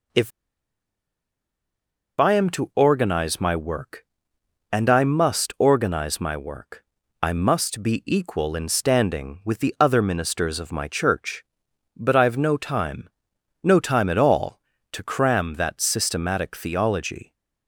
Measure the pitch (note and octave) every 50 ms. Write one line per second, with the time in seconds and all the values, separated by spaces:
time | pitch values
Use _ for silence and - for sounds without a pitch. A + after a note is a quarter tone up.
0 | _ _ _ B2+ A2+ - _ _ _ _ _ _ _ _ _ _ _ _ _ _
1 | _ _ _ _ _ _ _ _ _ _ _ _ _ _ _ _ _ _ _ _
2 | _ _ _ - C3+ F#3 G#3 G3+ G3 F3+ - - B2+ - _ B2 C#3 D3 D3 B2+
3 | B2 G2+ F2 E2 E2 D#2+ - - F#2+ F2 E2+ E2 D2+ E2 D#2+ D2+ C#3 _ - -
4 | _ _ _ _ _ _ _ _ _ _ _ _ _ _ - G#2+ A2+ A#2+ B2 C3
5 | C3+ C#3 D3 D#3+ E3+ D3 A2+ - - - - _ B2+ C#3 C#3 B2 A2 G2 E2+ D#2
6 | D2+ D2+ - - F2 D#2 D2+ D2 C#2 D2 D2 - - _ - - _ _ _ _
7 | _ _ _ _ - E2 F2 E2+ F2+ A2+ D#3+ E3+ - - - A2+ G2+ A2+ A2+ -
8 | _ - E3 G3 F3 - - F2 D2+ D#2 D#2 E2 D#2+ D#2+ - - - C#3 B2+ B2+
9 | A2 F#2 D#2+ D2+ C2+ C2+ C#2+ F2+ G2 G#2+ A2 - - - - _ D3+ C#3 B2+ A#2+
10 | G#2+ G2 F2+ E2+ E2 - - - F2 D#2+ D#2 D#2+ E2+ - E2+ D2+ D2 D2 - -
11 | E3 C#3+ E2+ - - - - - _ _ _ _ _ _ _ _ _ _ _ -
12 | A#2 B2+ C3 C3+ B2 B2 A#2 C3 D3 D#3 D3+ C#3+ - - C#3+ A#2 E2+ D2+ C#2 -
13 | - _ _ _ _ _ _ _ _ _ _ _ - E3+ G3 E3+ - - C3+ B2
14 | G#2 F#2 E2 G2+ C#3 D3 F#2+ C#2 - - - _ _ _ _ _ _ _ - -
15 | G2+ - - - C3+ C3 B2 G#2 E2+ E2 D#2 D#2+ E2+ D#2 - - - - - A2+
16 | - - - F2 E2+ F2 F#2+ F#2 E2+ - - - - E2+ E2 F2+ G#2 A2+ G#2 F2
17 | D2 - - - - _ _ _ _ _ _ _ _